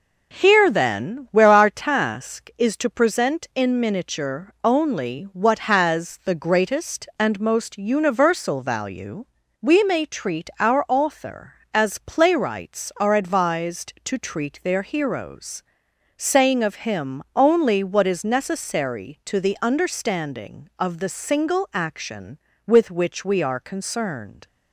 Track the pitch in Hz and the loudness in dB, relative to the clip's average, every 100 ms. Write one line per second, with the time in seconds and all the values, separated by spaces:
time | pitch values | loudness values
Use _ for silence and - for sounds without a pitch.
0 | _ _ _ - 370 427 392 180 123 101 | _ _ _ 2 6 8 6 4 0 0
1 | 131 254 262 208 214 208 208 - - 269 | -6 -8 0 6 8 8 6 2 -2 0
2 | 135 113 - - - - 233 - 240 - | -2 -6 -12 -18 -18 -2 -2 0 -6 2
3 | 233 220 247 330 - - 254 247 233 190 | 0 2 0 -2 -6 -2 0 0 0 -2
4 | - - 139 135 185 _ 226 269 320 190 | -4 -6 -6 -8 -12 _ 0 2 0 -2
5 | 123 127 196 180 220 220 - 202 175 165 | -4 -8 -12 0 2 2 2 4 4 0
6 | 170 - - 165 165 180 185 277 - - | -4 -8 -4 -4 2 2 2 -2 -6 -12
7 | - - 220 196 220 226 - - 202 277 | -14 -2 -2 0 0 -2 -4 -10 -2 0
8 | 311 226 302 359 - 139 131 113 101 92 | 0 4 2 2 -4 -4 -4 -4 -6 -10
9 | 98 135 254 _ _ _ 226 359 403 339 | -12 -12 -16 _ _ _ 4 4 4 0
10 | - - 208 160 - - 214 269 - 262 | -4 -6 -4 -6 -8 -2 0 0 0 0
11 | 302 - - - - _ _ 214 214 - | 0 -4 -14 -14 -20 _ _ 0 0 -4
12 | - - 339 339 151 104 82 - - - | -8 2 4 4 -2 -6 -12 -14 -14 -2
13 | 208 208 175 190 175 165 170 175 - - | 0 2 2 0 2 -2 -6 -8 -16 -14
14 | - 254 - 165 143 - 185 185 202 302 | -8 -6 -6 -6 -8 -6 -4 -4 -4 -4
15 | 277 151 80 67 - - _ _ _ _ | -2 -4 -8 -14 -14 -16 _ _ _ _
16 | _ _ - 277 262 262 214 - 226 190 | _ _ 0 2 4 2 -2 -4 -6 -4
17 | 135 131 - - 277 339 277 202 196 208 | -4 -10 -4 2 4 4 2 0 2 2
18 | 190 175 214 247 269 330 - 175 135 117 | 2 -2 -2 -2 -2 -6 -4 -4 -4 -6
19 | 95 - - 196 190 202 233 294 359 - | -12 -16 -6 -2 -2 -2 -2 0 -2 -2
20 | 233 180 151 117 101 117 143 - 180 170 | -4 -4 -4 -8 -12 -16 -20 -6 -6 -4
21 | 185 - - 294 311 370 392 196 160 - | -8 -8 -2 0 0 -2 -2 -6 -6 -8
22 | - 104 92 135 _ _ - 233 220 175 | -12 -12 -14 -18 _ _ 6 6 6 -4
23 | 175 - 185 196 139 127 - 190 - 233 | -4 -4 -2 0 0 -4 -8 -10 -8 -6
24 | 214 135 104 60 - _ _ | -6 -6 -12 -18 -20 _ _